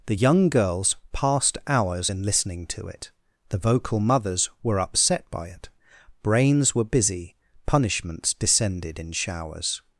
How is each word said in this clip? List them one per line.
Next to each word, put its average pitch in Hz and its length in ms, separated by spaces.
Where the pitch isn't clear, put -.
The 110 80
young 147 360
girls 95 460
passed - 460
hours 92 420
in 95 160
listening 90 440
to 92 200
it, - 240
the 104 80
vocal 113 420
mothers 104 500
were 107 160
upset - 520
by 85 160
it, 90 240
brains 135 540
were 117 80
busy, 98 520
punishments 98 680
descended 92 680
in 82 120
showers. 80 720